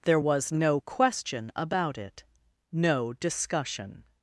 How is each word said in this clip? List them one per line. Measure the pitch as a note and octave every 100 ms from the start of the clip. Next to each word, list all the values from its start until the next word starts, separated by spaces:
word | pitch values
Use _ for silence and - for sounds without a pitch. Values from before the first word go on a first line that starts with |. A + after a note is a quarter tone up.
There | - D#3+
was | D3 C#3+ -
no | D#3 D#3+ D3
question | - - C4 - - B2 A2 -
about | D#3+ F#3 E3 A#2+
it, | G2 - _ _ _ _ _
no | E3 E3+ C#3 A#2
discussion. | B2+ E3+ - - D#3+ C3 - G2+ - - _